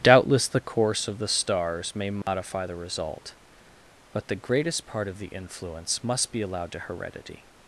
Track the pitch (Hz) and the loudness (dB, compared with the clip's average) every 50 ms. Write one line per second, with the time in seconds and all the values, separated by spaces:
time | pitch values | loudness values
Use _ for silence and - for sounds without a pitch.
0 | - 123 127 131 - - 139 120 - - - 131 - - - 117 110 107 110 - | 12 12 10 10 10 6 4 2 2 0 -2 -2 -2 -2 0 2 2 2 2 0
1 | - - 104 107 110 101 - - - - 101 90 85 85 85 85 87 - - 104 | -4 -4 -4 -4 -2 -2 -2 -2 0 0 0 2 0 0 -2 -4 -6 -6 -6 -4
2 | 101 101 101 101 98 98 95 95 90 - - 95 92 90 87 87 85 87 - - | -4 -4 -4 -2 -2 -2 -2 -2 -4 -4 -4 -4 -4 -4 -6 -8 -8 -6 -4 -4
3 | 85 76 - - - - - - - - - - - - - - - - - - | -4 -4 -6 -10 -14 -18 -20 -20 -20 -20 -20 -20 -20 -20 -20 -20 -20 -20 -20 -20
4 | - - - 107 - - - 110 - - 123 139 151 170 165 - - - - 110 | -20 -6 -6 -6 -4 -4 -6 -6 -2 0 0 2 2 0 -4 -6 -8 -6 -6 -4
5 | 104 98 92 101 101 - - 95 95 90 - - 95 87 80 82 87 - - - | -4 -4 -6 -8 -12 -10 -10 -12 -12 -12 -12 -10 -10 -10 -10 -10 -6 -6 -6 -4
6 | - 117 123 131 - - - 113 104 92 92 90 87 85 - 85 - - 87 87 | -2 -2 -2 -2 -2 -4 -2 -4 -4 -2 -4 -6 -6 -6 -8 -10 -8 -8 -8 -8
7 | 90 87 - - - - - - - - - - - | -8 -10 -10 -14 -16 -16 -18 -18 -20 -20 -20 -20 -20